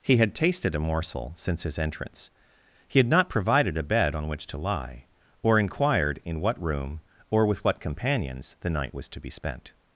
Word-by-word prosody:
He 130 - +5
had 115 -3 +4
tasted 180 - +2
a - - 0
morsel 80 -2 -3
since 85 +1 -2
his 80 -3 -2
entrance. 80 -1 -5 0.6
He 135 - +5
had 125 - +6
not 180 +6 +5
provided 105 - +3
a 80 - -1
bed 75 +1 +2
on 75 0 -4
which 75 -2 -6
to - - -8
lie; 65 0 -5 0.4
or 115 -1 +6
inquired 100 - +2
in 80 -2 -5
what 110 +3 0
room, 75 -1 -4 0.3
or 110 0 +4
with 105 -2 0
what - - +2
companions, 75 - -3
the 90 - -2
night 75 -5 -3
was - - -6
to - - -10
be - - -11
spent. - - -5
85 Hz, 200 wpm, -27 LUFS, 75-115 Hz, 0.6 s, had